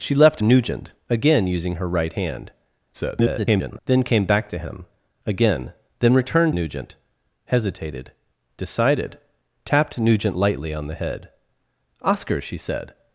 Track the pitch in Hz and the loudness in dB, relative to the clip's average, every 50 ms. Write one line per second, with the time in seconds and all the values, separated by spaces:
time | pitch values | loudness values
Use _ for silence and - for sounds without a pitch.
0 | - - 143 139 151 156 - - 107 110 127 131 117 - 71 57 - - _ _ | -2 -2 4 6 6 6 6 4 4 6 6 4 4 0 -6 -6 -10 -16 _ _
1 | _ _ 120 113 117 151 160 120 98 92 90 87 85 90 87 82 92 87 87 87 | _ _ -2 2 2 4 4 4 2 2 0 -2 -2 -4 -4 -4 -4 -2 0 0
2 | 82 82 - 101 95 82 65 55 55 - _ _ _ _ _ _ _ _ _ - | -2 -2 -2 -4 -4 -4 -6 -8 -12 -16 _ _ _ _ _ _ _ _ _ -6
3 | - 69 - - - - - - 104 113 107 98 71 62 - - _ - 127 131 | -6 -6 0 0 0 0 0 -2 0 2 2 2 0 -4 -8 -10 _ 2 2 2
4 | 123 - 120 107 98 87 104 107 104 - - 82 78 78 73 76 82 _ _ _ | 4 2 2 2 4 2 0 0 0 -4 -8 -8 -6 -8 -10 -12 -16 _ _ _
5 | _ _ _ _ _ 113 98 - 120 110 87 67 64 82 - _ _ _ _ _ | _ _ _ _ _ -6 0 2 2 2 2 0 -4 -10 -14 _ _ _ _ _
6 | 120 120 127 131 127 - - 165 170 160 139 87 85 76 - 69 58 - - _ | 2 4 4 4 2 2 0 2 2 2 0 -2 -4 -4 -6 -10 -10 -12 -18 _
7 | _ _ _ _ _ _ _ _ _ - 127 123 110 101 90 - - 78 73 64 | _ _ _ _ _ _ _ _ _ -2 -2 0 0 -2 -6 -6 -10 -8 -8 -10
8 | - - _ _ _ _ _ _ _ _ _ - - - - - 117 127 147 127 | -14 -14 _ _ _ _ _ _ _ _ _ -10 -10 -6 -2 0 2 2 2 0
9 | - - - - _ _ _ _ _ _ _ _ _ - - 147 156 - - 127 | -4 -8 -12 -16 _ _ _ _ _ _ _ _ _ 0 0 0 0 -2 -4 0
10 | 113 113 113 104 - 104 - 90 98 104 92 65 76 80 76 76 76 73 78 - | 2 2 2 2 2 -2 0 0 0 0 0 -2 -6 -6 -6 -6 -6 -8 -8 -6
11 | 90 76 62 50 - - _ _ _ _ _ _ _ _ _ _ _ _ _ _ | -6 -6 -6 -8 -12 -18 _ _ _ _ _ _ _ _ _ _ _ _ _ _
12 | - 175 202 - - - 98 71 - - 90 85 - - 76 - - - - _ | -2 -2 -2 -2 -2 -4 -4 -4 -4 -8 -10 -10 -6 -6 -6 -6 -8 -12 -20 _
13 | _ _ | _ _